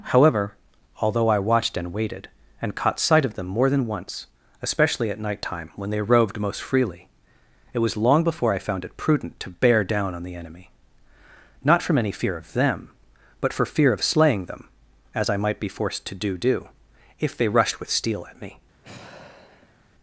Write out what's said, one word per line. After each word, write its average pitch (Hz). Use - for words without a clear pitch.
However, 123
although 113
I 107
watched 113
and 87
waited, 101
and 107
caught -
sight 156
of 110
them 92
more 110
than 135
once, 98
especially -
at 101
night 104
time 82
when 101
they 104
roved 110
most 104
freely, 110
it 120
was 113
long 127
before 127
I 95
found 92
it -
prudent 139
to -
bear 113
down 98
on 87
the 90
enemy. 85
Not 165
from 156
any 110
fear 95
of 80
them, 117
but 139
for 123
fear 139
of 98
slaying 131
them, -
as 107
I 101
might 104
be 101
forced -
to -
do 95
do, 113
if -
they 120
rushed 107
with -
steel 95
at -
me. -